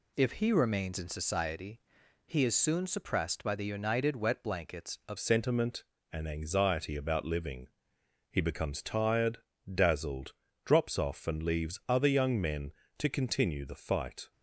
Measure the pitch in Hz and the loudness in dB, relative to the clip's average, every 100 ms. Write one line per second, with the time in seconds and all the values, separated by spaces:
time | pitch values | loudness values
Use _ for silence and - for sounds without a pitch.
0 | _ - 131 - 220 208 120 101 95 92 | _ 0 0 2 2 4 4 2 -2 -6
1 | 85 - - 92 82 80 98 117 _ _ | -6 -6 -2 -2 -2 -4 -10 -12 _ _
2 | _ _ _ 156 123 - - 165 185 - | _ _ _ 2 2 2 2 0 -2 -6
3 | - 98 82 - 107 101 101 101 107 120 | -2 -2 -2 -4 -2 -2 -4 -2 0 0
4 | 143 135 107 123 113 92 80 85 - - | 0 0 -2 0 -2 -4 -6 -12 -10 -14
5 | - 104 - 113 120 120 117 - - _ | -10 -8 2 2 4 0 0 -4 -18 _
6 | _ 80 78 76 78 95 98 82 - 73 | _ -6 -4 -4 0 2 2 2 -2 -4
7 | 73 78 78 85 80 64 64 _ _ _ | -2 -2 0 -2 -2 -8 -14 _ _ _
8 | _ _ _ 98 80 - 76 71 - 110 | _ _ _ 0 0 -2 -4 -4 -4 0
9 | 110 113 117 113 _ _ - 92 90 76 | 2 2 0 -2 _ _ -8 4 4 4
10 | 78 67 67 _ _ _ - 156 - - | -2 -6 -8 _ _ _ 2 2 4 -2
11 | 73 - - 78 82 82 80 - - 127 | -2 -2 -4 -2 0 0 -2 -6 0 2
12 | 143 135 131 117 82 73 71 - _ _ | 4 4 2 2 0 -2 -6 -12 _ _
13 | 147 - 131 - 104 73 67 73 - 92 | -2 0 -2 2 2 0 -6 -10 -2 -2
14 | 65 - - _ | -2 -10 -18 _